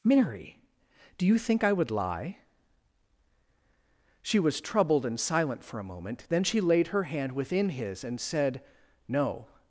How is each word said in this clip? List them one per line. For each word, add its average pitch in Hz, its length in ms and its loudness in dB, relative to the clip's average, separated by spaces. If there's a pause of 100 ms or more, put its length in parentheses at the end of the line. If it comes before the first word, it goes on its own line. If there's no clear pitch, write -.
"Mary, 202 540 2 (600)
do 180 80 0
you 214 120 6
think 226 260 2
I 208 100 4
would 160 180 0
lie?" 101 460 -2 (1800)
She - 180 2
was 156 220 2
troubled 156 440 2
and 117 140 -4
silent 160 440 -2
for - 160 -10
a 104 40 -8
moment, 95 460 -10
then 170 140 0
she 220 180 0
laid 170 260 2
her 196 160 -2
hand 139 280 -6
within 180 380 -2
his 117 340 -6
and 120 160 -6
said: 139 420 -2 (460)
"No. 110 400 -2 (220)